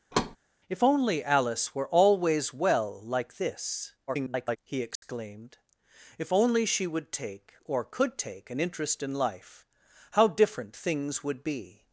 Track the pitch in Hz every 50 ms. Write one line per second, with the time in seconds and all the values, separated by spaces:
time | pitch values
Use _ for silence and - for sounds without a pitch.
0 | _ _ - - - - - _ _ _ _ _ _ _ 180 - 240 262 285 285
1 | 254 226 175 147 - 139 143 139 127 120 117 - - - _ - 135 - - 170
2 | 190 202 208 185 175 165 156 151 139 - - 131 165 190 156 120 110 104 101 101
3 | 107 113 127 127 120 - - - 190 143 - - - - - - - - _ _
4 | _ - 131 143 135 127 127 131 - - 117 _ _ _ 143 131 117 113 - -
5 | - - 123 117 110 104 104 107 113 123 - _ _ _ _ _ _ _ _ -
6 | - - - - 160 - 185 196 226 247 233 233 226 202 - - 190 175 156 160
7 | 156 _ - - 135 107 98 98 _ - _ _ _ - 143 127 113 _ - -
8 | 262 247 - - - 117 95 98 _ - 123 135 165 180 180 - 156 143 - -
9 | 143 139 135 139 135 117 95 90 - - - - _ _ _ _ _ _ _ -
10 | - _ - 208 226 214 156 - 214 - - - 113 101 - - - 180 160 143
11 | 143 143 139 - - 143 139 127 _ 156 147 127 95 92 98 _ _ _